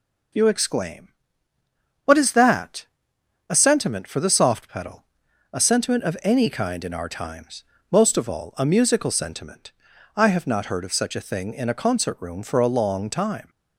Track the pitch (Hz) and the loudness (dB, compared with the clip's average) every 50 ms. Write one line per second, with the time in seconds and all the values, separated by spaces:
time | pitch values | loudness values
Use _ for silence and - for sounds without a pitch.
0 | _ _ _ _ _ _ _ 214 220 220 208 - - - - 120 92 82 - - | _ _ _ _ _ _ _ 2 4 4 4 2 -4 -4 -2 -4 -4 -6 -10 -16
1 | 85 _ _ _ _ _ _ _ _ _ _ _ _ _ _ _ _ _ _ _ | -20 _ _ _ _ _ _ _ _ _ _ _ _ _ _ _ _ _ _ _
2 | _ - 285 302 277 - - 233 247 247 185 95 90 - - - - _ _ _ | _ 4 4 6 4 4 4 6 6 6 4 2 -4 -12 -16 -18 -18 _ _ _
3 | _ _ _ _ _ _ _ _ _ _ - - - 269 302 294 - 170 113 95 | _ _ _ _ _ _ _ _ _ _ 0 2 4 4 4 2 0 -4 -6 -6
4 | - - - 139 156 190 - - 165 131 110 - - _ - 95 85 78 - - | -10 -6 -4 -2 0 0 2 4 4 4 2 0 -6 _ -10 -10 -10 -10 -16 -18
5 | _ _ _ _ _ _ _ _ _ _ - - - - 233 247 233 - 247 240 | _ _ _ _ _ _ _ _ _ _ -4 -2 2 2 2 2 2 0 -2 0
6 | - 160 160 - - 185 233 269 233 - - - 104 90 90 85 90 90 87 82 | 0 -2 -4 -2 0 2 2 4 2 0 0 -4 -4 -4 -4 -6 -6 -6 -6 -6
7 | 85 85 - - 85 80 80 80 78 _ - - _ _ _ _ _ _ - 202 | -8 -8 -8 -8 -10 -10 -10 -14 -16 _ -20 -20 _ _ _ _ _ _ 4 4
8 | 226 220 - 175 117 98 85 78 78 85 _ - 135 147 175 226 247 233 - - | 4 6 2 -2 -2 -4 -8 -8 -8 -10 _ -2 0 2 2 2 2 2 0 0
9 | - 135 - - - 80 80 - 80 78 73 _ _ - _ _ _ _ _ - | -2 -4 -4 -4 -6 -6 -10 -12 -14 -16 -18 _ _ -20 _ _ _ _ _ -20
10 | - _ _ 208 220 214 180 175 - 135 117 101 98 - 98 90 92 92 - - | -20 _ _ 2 2 4 2 0 0 -2 -2 -2 -2 -4 -6 -6 -4 -4 -4 -4
11 | 110 101 - 107 - - 110 95 92 104 - - 127 117 117 - - 226 254 226 | -4 -4 -6 -10 -8 -6 -6 -6 -6 -8 -8 -6 -4 -4 -4 0 0 0 0 2
12 | - - - _ 90 87 85 92 107 - - 127 120 120 127 123 110 101 95 95 | -2 -4 -4 _ -10 -10 -10 -10 -8 0 0 2 2 2 2 0 0 0 -2 -4
13 | 101 107 - 170 196 220 185 113 - _ _ _ _ _ _ | -4 -6 -4 -4 -4 -4 -6 -8 -12 _ _ _ _ _ _